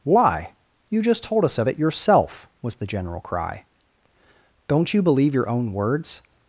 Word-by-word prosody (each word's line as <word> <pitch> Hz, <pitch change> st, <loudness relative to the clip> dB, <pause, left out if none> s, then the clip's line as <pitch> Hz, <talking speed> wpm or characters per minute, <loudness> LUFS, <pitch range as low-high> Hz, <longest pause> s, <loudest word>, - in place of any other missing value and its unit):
Why, -, -, +3 dB, 0.4 s
you 220 Hz, 0 st, 0 dB
just 230 Hz, 0 st, +2 dB
told 220 Hz, -5 st, +1 dB
us 130 Hz, -5 st, +2 dB
of 115 Hz, -, +1 dB
it 130 Hz, -, -1 dB
yourself!" 155 Hz, 0 st, +3 dB
was 120 Hz, -3 st, -6 dB
the 105 Hz, -, -9 dB
general 90 Hz, -4 st, -7 dB
cry." -, -, -7 dB, 1.0 s
Don't 160 Hz, +6 st, +1 dB
you 205 Hz, -1 st, +3 dB
believe 145 Hz, -3 st, +3 dB
your 125 Hz, -2 st, 0 dB
own 120 Hz, -3 st, -2 dB
words 120 Hz, +11 st, -2 dB
135 Hz, 165 wpm, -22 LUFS, 115-165 Hz, 1.0 s, Why